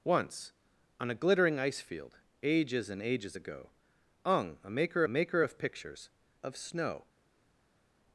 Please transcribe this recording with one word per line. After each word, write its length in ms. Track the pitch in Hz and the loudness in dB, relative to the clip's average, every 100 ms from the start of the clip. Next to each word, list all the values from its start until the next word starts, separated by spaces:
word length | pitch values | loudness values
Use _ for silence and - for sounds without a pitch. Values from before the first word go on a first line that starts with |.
Once, 480 | 156 170 92 - - _ _ _ _ - | 4 2 2 -8 -14 _ _ _ _ -6
on 120 | 120 | -4
a 40 | |
glittering 440 | 113 165 190 175 143 | 0 4 6 6 4
ice 200 | 135 - | -2 -4
field, 380 | - 82 64 - _ _ | -10 -10 -10 -18 _ _
ages 480 | 143 160 139 123 101 | 2 2 2 -2 -2
and 140 | 98 | -4
ages 340 | 113 127 101 90 | -2 -2 -2 -10
ago, 340 | 80 69 - _ _ _ _ _ | -10 -12 -14 _ _ _ _ _
Ung, 340 | 175 185 90 73 | 2 2 0 -8
a 60 | 95 | -6
maker 340 | 117 170 131 107 | -2 0 2 2
maker 340 | 131 170 175 | 2 2 2
of 180 | 151 - | 0 0
pictures, 520 | 135 - 80 73 - _ _ _ | -6 -6 -14 -16 -20 _ _ _
of 140 | 135 127 | -12 -10
snow. 480 | - 170 143 78 - _ _ _ _ _ _ _ _ _ _ | -8 -4 -4 -4 -12 _ _ _ _ _ _ _ _ _ _